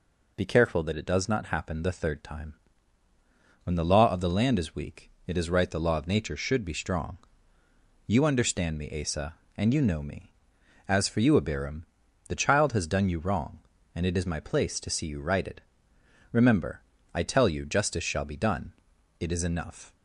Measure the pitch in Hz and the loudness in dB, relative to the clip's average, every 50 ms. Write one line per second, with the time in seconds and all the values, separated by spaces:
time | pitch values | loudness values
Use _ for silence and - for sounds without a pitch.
0 | _ _ _ _ _ _ _ - 98 - - 123 120 - - 87 80 78 78 76 | _ _ _ _ _ _ _ -6 -6 4 6 6 6 6 2 -2 -2 0 -4 -6
1 | - - 90 95 95 - 110 107 92 - - 82 - - 80 80 82 92 - - | -2 0 0 0 2 0 -2 -2 -2 -4 -4 -4 -4 -4 -6 -2 -2 -4 -2 -2
2 | - 82 73 71 - - 76 78 78 78 - _ _ _ _ _ _ _ _ _ | -4 -4 -4 -4 -10 -12 -12 -12 -12 -12 -14 _ _ _ _ _ _ _ _ _
3 | _ _ _ _ _ _ _ _ _ _ _ _ _ - 87 87 82 85 92 107 | _ _ _ _ _ _ _ _ _ _ _ _ _ -2 0 0 4 6 6 6
4 | 117 - 92 90 92 87 87 98 120 135 123 92 80 - _ 82 71 - - - | 6 6 4 0 -2 0 0 2 2 2 2 0 -2 -4 _ -8 -10 -10 -12 -18
5 | - - _ _ - - 85 87 80 80 90 90 92 - - 80 80 85 80 78 | -20 -20 _ _ -10 -4 -4 -2 -2 2 2 2 2 0 -2 -2 0 0 0 0
6 | 69 87 98 107 110 - 80 - - - 135 127 104 87 76 - - - 92 85 | -2 0 -2 -2 -2 -2 -8 -8 -4 -2 -2 -2 -2 -4 -8 -6 -4 -2 -2 -2
7 | - - 101 - - _ _ _ _ _ _ _ _ _ _ _ _ _ _ _ | -4 -6 -12 -16 -20 _ _ _ _ _ _ _ _ _ _ _ _ _ _ _
8 | _ - 101 127 156 151 139 123 117 - - - 87 82 78 76 73 - - 76 | _ 2 4 4 6 4 4 2 0 0 0 -2 -2 -2 -2 -4 -6 -6 -6 -6
9 | 73 - - 76 71 76 - _ _ _ _ - 104 110 131 156 143 104 85 76 | -6 -4 -6 -6 -6 -8 -10 _ _ _ _ 0 2 2 4 4 2 2 0 0
10 | 71 71 76 92 - - _ _ _ _ _ _ _ _ _ _ _ - 95 98 | -4 -8 -10 -14 -16 -20 _ _ _ _ _ _ _ _ _ _ _ 0 2 2
11 | 95 - - 107 110 143 156 110 73 80 73 69 69 69 76 80 - _ _ _ | 2 0 0 2 4 4 4 4 4 2 -4 -4 -4 -6 -8 -10 -14 _ _ _
12 | _ _ _ _ _ - 90 - - - 139 147 156 139 117 107 85 78 95 95 | _ _ _ _ _ -8 -6 -2 2 4 4 4 4 2 2 -2 0 0 0 2
13 | 101 95 87 82 80 92 101 87 67 - - - _ _ _ _ _ _ _ 82 | 2 2 0 -2 -2 -2 -2 -2 -4 -6 -12 -18 _ _ _ _ _ _ _ -2
14 | 87 92 87 95 85 90 80 78 - - - 147 104 - - - - - - - | -2 0 0 0 -2 -2 -4 -6 -6 -2 0 0 0 0 -4 -8 -8 -6 -6 -6
15 | - 80 73 71 71 80 95 92 - - - - _ _ _ _ _ _ _ _ | -6 -6 -8 -6 -2 0 0 0 -2 -4 -10 -16 _ _ _ _ _ _ _ _
16 | _ _ _ _ _ _ - 117 120 127 113 90 76 64 - - _ _ _ _ | _ _ _ _ _ _ 2 4 6 6 6 4 0 -4 -10 -12 _ _ _ _
17 | _ _ - 85 87 - - 135 127 98 76 71 71 73 - 98 104 - - - | _ _ -4 -4 -4 0 2 4 4 4 2 -2 -6 -2 -2 -2 -2 0 -4 -4
18 | - - - 76 71 73 76 73 110 110 92 69 - - _ _ _ _ _ _ | -6 -4 -4 -4 -6 -6 -4 -2 -2 -2 -2 -2 -6 -12 _ _ _ _ _ _
19 | _ _ _ _ 87 82 87 85 87 85 85 85 - - - - - - _ _ | _ _ _ _ -6 -4 -4 -2 -2 -2 -4 -4 -6 -8 -14 -18 -20 -20 _ _